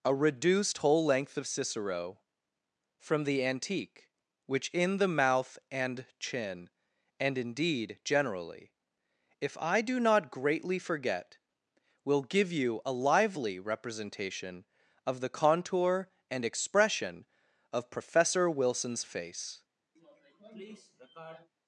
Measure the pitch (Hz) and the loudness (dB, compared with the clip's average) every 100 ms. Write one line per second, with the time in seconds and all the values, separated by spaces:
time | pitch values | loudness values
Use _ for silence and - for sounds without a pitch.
0 | 127 139 151 131 165 190 202 - 147 160 | 2 4 2 4 2 4 2 2 4 4
1 | 156 131 143 - 131 - 127 113 101 87 | 4 2 0 -6 -6 -6 -4 -4 -4 -4
2 | 87 107 _ _ _ _ _ _ _ _ | -6 -10 _ _ _ _ _ _ _ _
3 | - 151 143 139 127 131 - 185 95 - | -2 0 2 0 0 -2 -4 -4 -4 -14
4 | _ _ _ _ - 135 - 175 180 196 | _ _ _ _ -4 -4 -2 0 0 2
5 | 196 151 131 127 127 - _ 135 127 123 | 2 4 4 4 0 -14 _ -4 -4 -6
6 | 123 _ - 131 104 90 90 _ _ _ | -12 _ -6 -4 -4 -8 -14 _ _ _
7 | _ _ 139 131 120 117 175 135 104 101 | _ _ -2 -2 -4 -2 0 0 -4 -8
8 | - 143 139 92 82 - - _ _ _ | 0 2 2 -4 -8 -14 -20 _ _ _
9 | _ _ _ _ 139 - 160 202 233 254 | _ _ _ _ -8 -4 0 0 0 2
10 | 226 214 151 135 139 156 180 185 - 156 | 4 4 2 -2 0 0 0 -4 -2 -2
11 | 123 90 - - _ _ _ _ _ _ | -2 -4 -6 -20 _ _ _ _ _ _
12 | - 143 127 196 190 165 123 110 135 127 | 0 0 2 0 2 0 0 0 -4 0
13 | 135 170 220 190 110 92 101 110 120 110 | 4 4 4 0 -4 -4 -4 -4 -6 -8
14 | 101 - 95 - 92 90 - _ _ _ | -8 -6 -6 -6 -10 -12 -18 _ _ _
15 | - 127 127 - 151 165 175 180 180 185 | -6 -4 -6 2 4 4 0 0 2 0
16 | 185 _ _ 131 117 - - 196 214 - | -4 _ _ -4 -4 -4 0 2 2 0
17 | 95 87 - _ _ _ _ 123 - 120 | -6 -8 -20 _ _ _ _ -6 -4 -10
18 | - 165 170 185 175 143 123 123 127 117 | 2 4 4 2 2 2 2 0 -4 -6
19 | - 92 85 - - - _ _ _ _ | -8 -8 -10 -12 -14 -14 _ _ _ _
20 | 165 _ _ _ 208 220 208 208 _ _ | -20 _ _ _ -20 -16 -16 -18 _ _
21 | 127 165 160 160 170 _ | -20 -20 -18 -20 _ _